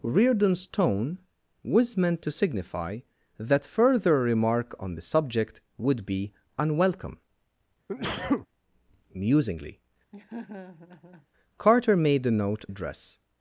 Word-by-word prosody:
Reardon's 200 - +3
tone 170 - -1 0.4
was 240 +2 +2
meant 175 -3 0
to 150 - -3
signify 100 - -3 0.4
that 140 +6 +1
further 225 - +4
remark 120 0 0
on 95 -2 -8
the 80 - -11
subject 120 - -1 0.2
would 120 -3 -1
be 100 +1 -4 0.3
unwelcome. 160 +5 0 1.9
Musingly, 100 - -1 1.8
Carter 220 -1 +5
made 140 -5 +2
a 120 - +3
note 105 0 -1
address. 100 -4 -7
140 Hz, 95 wpm, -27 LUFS, -, 1.9 s, Carter